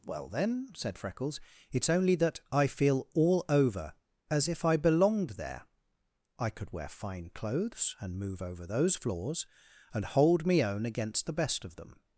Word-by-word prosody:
"Well - - -8
then," 235 - -2
said - - -6
Freckles, 130 +9 -6 0.3
"it's 130 +4 +1
only 185 +2 +5
that 165 -2 +1
I 140 0 +5
feel 135 0 +1
all 170 +2 +4
over 125 - +2 0.4
as 150 -1 +3
if 170 -1 -4
I 160 -1 +5
belonged 175 - +4
there. 105 - -10 0.7
I - - -1
could - - -12
wear - - -8
fine 90 -4 -10
clothes, 160 - -2
and 95 -2 -8
move 95 -1 -7
over 90 -1 -9
those 155 - +2
floors, 140 - -4 0.5
and 105 -2 -3
hold 160 +5 +4
me 175 -5 +5
own 100 0 -2
against 110 -2 -2
the 165 0 -5
best 155 -11 0
of 85 -3 -13
them." - - -18
145 Hz, 170 wpm, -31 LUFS, 105-170 Hz, 0.7 s, only